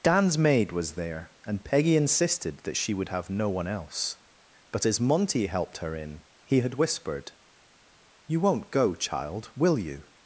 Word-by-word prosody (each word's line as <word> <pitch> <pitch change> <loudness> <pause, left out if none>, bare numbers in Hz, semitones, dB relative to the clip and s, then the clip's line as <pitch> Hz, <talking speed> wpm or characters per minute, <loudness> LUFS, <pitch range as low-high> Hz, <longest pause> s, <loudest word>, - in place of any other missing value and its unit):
Dan's 180 -1 +5
maid 145 - +4
was 85 -2 -3
there 85 -1 -8
and 100 -1 -5
Peggy 150 +4 +4
insisted 155 - +3
that - - -5
she 110 - 0
would 95 -1 -4
have 90 -1 -5
no 105 +2 -1
one 95 -2 -3
else. 95 -8 -3 0.5
But - - -1
as 110 -1 +3
Monty 140 - +2
helped - - -4
her 80 0 -6
in, 75 0 -11 0.2
he 135 -1 +3
had 125 +1 -3
whispered, 160 +3 -2 0.9
"You 160 +2 -1
won't 200 +1 +1
go, - - +3
child, 95 +10 -4
will 165 +4 +4
you? 75 - -8
110 Hz, 170 wpm, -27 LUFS, -, 0.9 s, Dan's